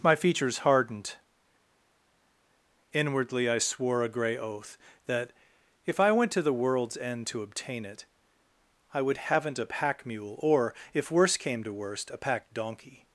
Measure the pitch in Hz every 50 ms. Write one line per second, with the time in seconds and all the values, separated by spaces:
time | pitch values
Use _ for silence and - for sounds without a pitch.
0 | - 170 156 147 - 143 131 - 143 127 113 - - 143 135 131 123 113 113 104
1 | 101 - - - _ _ _ _ _ _ _ _ _ _ _ _ _ _ _ _
2 | _ _ _ _ _ _ _ _ _ _ _ _ _ _ _ _ _ _ - 151
3 | 151 147 139 135 127 - 127 123 123 120 120 113 - - - - 131 123 123 120
4 | 120 113 110 120 117 113 117 127 113 110 107 104 101 - - _ - - - _
5 | _ - 123 120 123 - _ _ _ _ _ _ _ _ _ _ _ - 165 -
6 | 196 208 214 233 240 226 - 190 156 151 131 120 127 131 131 127 120 113 - -
7 | 131 123 123 120 113 - - 117 107 101 101 - - - 127 117 107 98 107 -
8 | - _ _ _ _ _ _ _ _ _ _ _ _ _ _ _ _ _ - 139
9 | 135 135 135 - - - 151 156 147 151 131 123 113 - - - 156 143 135 -
10 | - 123 113 107 104 104 107 - - 156 156 135 120 113 - - - - - 151
11 | 139 - 160 175 185 175 - - - 147 123 113 110 107 101 104 104 98 104 -
12 | - - - - - 143 127 107 - _ 117 117 110 110 113 - - 127 131 -
13 | _ _